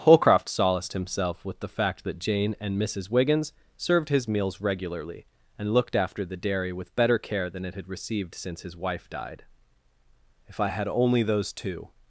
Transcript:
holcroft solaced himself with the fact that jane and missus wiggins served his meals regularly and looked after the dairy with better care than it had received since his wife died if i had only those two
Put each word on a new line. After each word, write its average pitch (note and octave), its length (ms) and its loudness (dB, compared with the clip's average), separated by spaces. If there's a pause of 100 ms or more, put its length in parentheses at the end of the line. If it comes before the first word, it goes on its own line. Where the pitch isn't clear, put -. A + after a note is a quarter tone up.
holcroft D#3 480 8
solaced F#2 440 0
himself F2+ 520 -4
with F#2 140 -8
the G#2 80 -8
fact G2 360 -4
that E2 140 -6
jane G#2 420 0
and G2 200 -2
missus G2+ 320 -4
wiggins D3 420 2 (240)
served E3+ 320 2
his C3+ 180 2
meals G2+ 320 0
regularly F2+ 680 -4 (320)
and G#2 160 -2
looked A#2+ 200 2
after G2 300 0
the F2+ 120 -8
dairy F#2 360 -4
with F2+ 220 -10
better A#2 240 4
care F#2+ 320 -4
than F#2 140 -8
it F2+ 100 -8
had F#2+ 120 -10
received F#2+ 460 -6
since F2 280 -10
his F2 140 -12
wife F2 360 -6
died C2+ 320 -10 (1040)
if - 120 -12
i G2+ 100 0
had G2+ 180 -4
only A#2+ 340 2
those G#2 320 0
two E2+ 360 -8 (200)